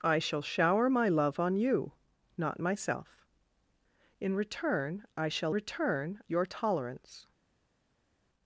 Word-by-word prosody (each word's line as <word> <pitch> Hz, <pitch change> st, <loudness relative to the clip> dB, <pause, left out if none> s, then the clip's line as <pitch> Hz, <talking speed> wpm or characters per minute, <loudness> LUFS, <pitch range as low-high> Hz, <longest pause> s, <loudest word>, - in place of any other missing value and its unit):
I 160 Hz, -1 st, +5 dB
shall 155 Hz, -1 st, 0 dB
shower 190 Hz, -, +4 dB
my 240 Hz, -4 st, +4 dB
love 150 Hz, -3 st, +2 dB
on 180 Hz, +2 st, +2 dB
you, 245 Hz, +5 st, +2 dB, 0.4 s
not 155 Hz, -5 st, -3 dB
myself. 195 Hz, +6 st, -3 dB, 0.9 s
In 190 Hz, -1 st, -1 dB
return 205 Hz, -, -2 dB
I 155 Hz, 0 st, -1 dB
shall 160 Hz, +1 st, -1 dB
return 210 Hz, -, -2 dB
your 175 Hz, +2 st, +2 dB
tolerance. 175 Hz, -, -4 dB
180 Hz, 115 wpm, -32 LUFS, 155-210 Hz, 0.9 s, I